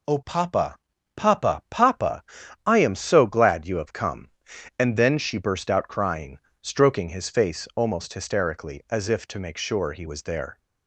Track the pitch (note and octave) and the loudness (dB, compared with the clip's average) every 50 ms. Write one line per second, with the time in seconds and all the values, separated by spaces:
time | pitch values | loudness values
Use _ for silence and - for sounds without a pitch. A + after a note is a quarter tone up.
0 | _ - D3+ C#3 - - - E3+ F3 F3 - G2 D#2 C#2 - _ _ _ _ _ | _ -2 -2 -2 -2 -4 -2 -2 -2 0 0 0 0 0 -6 _ _ _ _ _
1 | _ _ _ - - G#3+ G3+ - - G#2 - - _ _ - - A#3 C4 A#3+ _ | _ _ _ 0 2 2 2 4 2 0 0 0 _ _ 0 2 4 4 4 _
2 | - - - - _ _ - - - - - _ _ G#3 A3+ A3+ E3 A2+ F#2+ - | -2 -4 -4 -6 _ _ -20 -20 -20 -20 -20 _ _ 2 4 4 4 2 0 -4
3 | - - F#3 D#3+ B2+ G2+ - A2+ A#2 G#2 E2+ D#2+ D#2 F2+ F#2 E2+ D2 - - - | 0 6 6 6 6 6 4 6 6 6 4 2 -4 -4 -4 -4 -4 -6 -8 -4
4 | A2 F2 C2+ A1 - _ _ _ _ - - - - - _ - B2+ B2 A2 A2 | -4 -4 -4 -6 -14 _ _ _ _ -20 -20 -20 -20 -14 _ 0 0 2 4 4
5 | A#2 B2+ D3 D3+ - - - A2 - G#2 F#2+ F2+ - - G2 F#2+ - - - - | 4 4 4 0 -4 -4 -6 -2 -2 -2 -2 -2 -2 0 0 0 0 -2 -4 -2
6 | G2+ F#2+ E2 D#2 D2+ C2+ C2+ - _ _ _ _ - - - - C#3 C#3 A#2+ G#2 | -2 -2 -2 -6 -8 -14 -18 -20 _ _ _ _ -14 -8 2 4 4 4 4 0
7 | F2+ E2+ F2 F#2 F2+ - - B2 A2 F2 D#2+ - - - _ A#2 A#2 A2+ F#2+ E2+ | -8 -6 -8 -10 -10 -4 0 0 0 0 -2 -8 -14 -10 _ -4 -2 -2 -2 -4
8 | - - - G2 - - - G2+ F#2 E2 D#2 - - D#2 C#2 C#2+ _ _ A#2 A2 | -6 -10 -12 -12 -8 -4 -2 -2 0 -2 -4 -6 -12 -14 -14 -14 _ _ -6 -4
9 | F#2+ G#2 A2+ G2+ - - - G#2 F#2 E2+ D#2+ - - - A2+ G2+ F2 D2 D2 F2+ | -2 -2 -2 -4 -4 -12 -12 -10 -10 -10 -10 -10 -6 -4 -2 -2 -2 -4 -6 -8
10 | E2+ D#2+ D2 D2 - - E2 D#2 C2+ - - _ _ _ _ _ _ | -10 -10 -10 -10 -8 -6 -6 -6 -6 -8 -12 _ _ _ _ _ _